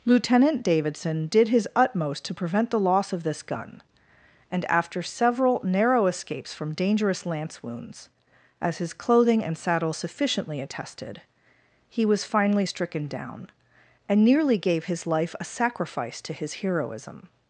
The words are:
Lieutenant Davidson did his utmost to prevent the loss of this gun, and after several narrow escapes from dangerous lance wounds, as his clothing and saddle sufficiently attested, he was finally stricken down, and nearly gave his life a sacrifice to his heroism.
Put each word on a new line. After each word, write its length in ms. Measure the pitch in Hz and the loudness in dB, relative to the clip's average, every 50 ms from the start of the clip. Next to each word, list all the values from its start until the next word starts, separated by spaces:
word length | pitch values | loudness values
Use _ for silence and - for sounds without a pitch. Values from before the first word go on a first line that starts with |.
| _ | _
Lieutenant 600 | 240 247 247 - - 247 247 269 302 320 240 - | 6 4 4 6 4 4 6 6 4 2 2 2
Davidson 640 | 190 165 156 147 151 147 - - 165 156 160 160 | 2 2 2 2 0 -4 -4 -4 -2 -2 -2 -2
did 220 | 156 - 220 233 214 | 4 4 4 4 6
his 180 | 240 233 190 - _ | 4 2 2 2 _
utmost 500 | - 254 - - 180 156 143 147 - - | 2 2 4 2 -2 -2 -2 -4 -6 -8
to 80 | - 180 | -10 -6
prevent 380 | - 185 165 175 208 233 233 | -6 -4 -2 0 0 0 0
the 80 | - 220 | 0 0
loss 340 | 196 180 185 196 196 - 196 | 2 4 2 2 2 0 -6
of 80 | 175 | -4
this 220 | 160 160 151 - - | -4 -4 -6 -6 -8
gun, 400 | - 147 117 - - - - _ _ _ _ _ _ _ _ _ _ _ _ _ _ | -8 -8 -8 -8 -12 -18 -20 _ _ _ _ _ _ _ _ _ _ _ _ _ _
and 140 | 185 180 - | -4 -4 0
after 380 | - - 170 170 - - 180 170 | 2 2 2 2 0 -6 -6 -6
several 580 | - - - 233 240 240 247 262 254 247 - - | -6 -2 2 2 2 2 4 2 2 2 2 0
narrow 440 | 185 185 190 214 247 262 247 202 | 0 2 2 4 4 4 4 4
escapes 480 | 185 175 - - - 147 135 - - - | 2 0 -2 -8 -8 -8 -10 -8 -12 -10
from 180 | - 156 151 156 | -8 -6 -6 -4
dangerous 500 | - 185 196 214 208 214 202 185 - - | -2 0 2 2 2 2 0 0 -2 -4
lance 380 | 175 165 151 156 160 - - | -6 -4 -4 -6 -8 -10 -12
wounds, 480 | - 120 120 117 - - - - - _ _ _ _ _ _ _ _ _ _ _ - | -12 -10 -10 -10 -12 -14 -16 -20 -20 _ _ _ _ _ _ _ _ _ _ _ -4
as 160 | 175 160 - | -4 -4 -4
his 140 | 175 165 - | -6 -8 -8
clothing 500 | - - - 233 240 240 240 226 220 - | -8 0 4 6 6 6 6 4 2 0
and 120 | - 160 | -2 -6
saddle 380 | - - 180 170 165 160 160 | -4 -2 -2 -2 0 0 -2
sufficiently 720 | 156 - - 165 - - 285 262 - 202 - - 151 139 | -4 -4 -8 -10 -4 -2 -2 -2 -2 -4 -4 -6 -8 -8
attested, 580 | 131 139 - - 156 - - - - 110 104 - - _ _ _ _ _ _ _ _ _ _ _ _ _ | -8 -8 -10 -12 -12 -12 -12 -14 -12 -12 -12 -16 -18 _ _ _ _ _ _ _ _ _ _ _ _ _
he 160 | _ 233 220 | _ 0 2
was 180 | 208 208 196 - | 2 2 0 0
finally 420 | - - 214 202 202 202 202 196 | 0 0 2 2 4 2 2 0
stricken 440 | 175 - - 180 170 - 156 151 | -2 -2 -6 -6 -4 -4 -6 -6
down, 400 | 139 139 131 139 120 110 110 - - _ _ _ _ _ _ _ _ _ _ _ - | -6 -6 -8 -8 -10 -12 -14 -16 -18 _ _ _ _ _ _ _ _ _ _ _ 2
and 160 | 202 208 214 | 4 6 6
nearly 320 | 233 262 302 320 277 240 | 6 6 4 4 2 2
gave 280 | 185 - 185 170 160 - | 2 2 0 0 0 0
his 220 | - 175 165 - | -4 -6 -4 -2
life 260 | 170 160 156 165 170 - - | -2 0 0 0 -2 -6 -12
a 60 | 160 | -12
sacrifice 720 | - - - 240 233 240 - 170 - - 147 123 117 - - | -12 -4 -2 -2 -2 -2 -4 -6 -4 -4 -6 -6 -6 -10 -12
to 140 | - - 151 | -12 -12 -8
his 220 | - 151 151 - | -8 -8 -8 -8
heroism. 760 | - - 190 180 160 131 - 110 110 - - 135 139 - _ _ _ _ | -4 -4 -2 -2 -2 -2 -4 -8 -12 -14 -16 -18 -18 -20 _ _ _ _